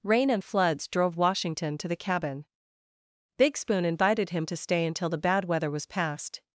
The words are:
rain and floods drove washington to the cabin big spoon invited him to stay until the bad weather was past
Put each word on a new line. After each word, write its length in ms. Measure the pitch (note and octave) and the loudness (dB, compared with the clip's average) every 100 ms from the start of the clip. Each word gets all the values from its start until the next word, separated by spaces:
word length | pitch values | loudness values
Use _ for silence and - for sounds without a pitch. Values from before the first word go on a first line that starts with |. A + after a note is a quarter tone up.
rain 280 | F#3+ A3+ C4+ | 2 2 4
and 120 | A3 | 2
floods 460 | - G3+ F3+ C#3+ - | 0 2 2 2 -2
drove 300 | F3+ F3+ E3 | 0 0 2
washington 580 | F3 F#3+ E3+ D#3+ D#3 D3 | 0 2 -4 -4 -4 -4
to 120 | E3+ | -4
the 80 | E3+ | -4
cabin 500 | - F3+ D#3 C#3 - _ _ _ _ _ _ _ _ - | -2 -2 -2 -6 -12 _ _ _ _ _ _ _ _ 2
big 200 | C#4+ - | 2 2
spoon 260 | - G3 | -2 0
invited 460 | F3 E3 F#3+ A3 F#3+ | 2 2 2 2 0
him 160 | F3 D#3+ | -2 -4
to 100 | E3 | -6
stay 300 | - E3+ E3 | -2 0 0
until 240 | D#3+ E3+ | -2 -2
the 80 | D#3+ | 0
bad 260 | F3 G3 | 0 0
weather 260 | F3+ E3 D#3 | 0 -2 -2
was 160 | D3+ - | -4 -6
past 560 | G3 E3 D3 - - _ | -4 -4 -4 -12 -14 _